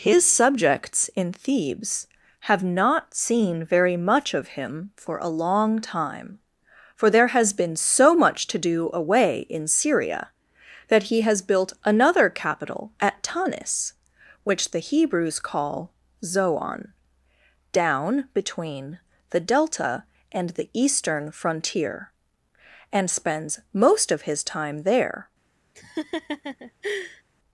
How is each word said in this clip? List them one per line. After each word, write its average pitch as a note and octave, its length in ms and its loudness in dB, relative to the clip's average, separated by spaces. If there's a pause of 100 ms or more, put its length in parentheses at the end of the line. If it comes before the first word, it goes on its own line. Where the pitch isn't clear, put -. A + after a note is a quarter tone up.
His F4 240 6
subjects A3 880 2
in F3+ 160 -2
Thebes G#3 760 -4 (420)
have G3 140 4
not F#3+ 500 0
seen F#3+ 500 0
very F3+ 320 2
much G3+ 380 0
of - 240 -6
him D3 380 -8
for - 240 -10
a - 80 -6
long F#3+ 520 0
time, F#3 600 -8 (560)
for G#3+ 160 2
there A#3 260 4
has A3 160 2
been E3+ 220 -2
so C#4+ 400 6
much C4+ 320 2
to - 100 -6
do E3 380 0
away F3 460 2
in D#3 260 -8
Syria, E3+ 640 -2 (560)
that G#3+ 260 2
he A3+ 80 2
has G#3+ 220 0
built F#3+ 300 0 (120)
another A#3+ 460 4
capital - 680 -8
at - 220 -2
Tanis, - 720 -6 (500)
which - 280 -2
the E3 80 -4
Hebrews E3+ 600 0
call D3 520 -6 (340)
Zoan, F3+ 680 -2 (800)
down E3+ 600 0
between D#3 640 -6 (320)
the F3 100 0
Delta A#3 680 0 (260)
and F3+ 180 -4
the - 240 -6
eastern E3 560 -2
frontier, D#3+ 840 -6 (800)
and F#3+ 160 0
spends D#3+ 520 -4 (120)
most C#4+ 400 4
of D#3 120 -2
his D3 200 -4
time D3+ 380 -6
there. G3 480 0 (2250)